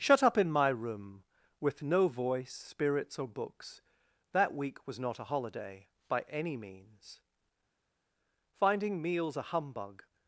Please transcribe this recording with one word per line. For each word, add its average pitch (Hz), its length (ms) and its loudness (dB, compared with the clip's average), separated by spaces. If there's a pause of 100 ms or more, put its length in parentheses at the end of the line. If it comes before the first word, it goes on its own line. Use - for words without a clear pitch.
Shut 277 220 6
up 247 120 6
in 170 160 4
my 147 180 6
room, 107 520 -4 (380)
with 143 240 -2
no 180 240 4
voice, 127 440 -2
spirits, - 680 -2
or 135 80 -4
books, - 540 -10 (520)
that 190 180 4
week 143 360 -6
was 113 120 -10
not 123 200 -4
a 120 60 -10
holiday, 107 640 -6 (200)
by 127 180 0
any 151 300 -4
means. 98 640 -16 (1400)
Finding 202 420 0
meals 165 380 -2
a 131 60 -6
humbug 113 600 -8 (240)